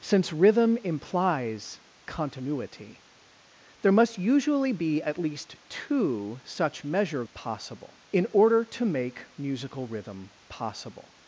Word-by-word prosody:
Since 190 -5 +2
rhythm 225 +7 +6
implies 160 - -2 0.3
continuity, 140 -2 -7 0.8
there 195 - +6
must 230 +2 +5
usually 275 +6 +3
be 160 -7 0
at 150 +2 -3
least 155 -3 -5
two 120 - -2
such 155 -4 -3
measure 155 -3 -1
possible - - -10
in 185 0 +3
order 225 +2 +6
to 230 +1 -5
make 125 -8 -3
musical 135 -2 -6
rhythm 105 -4 -11 0.2
possible. - - -10
165 Hz, 110 wpm, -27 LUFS, 135-220 Hz, 0.8 s, rhythm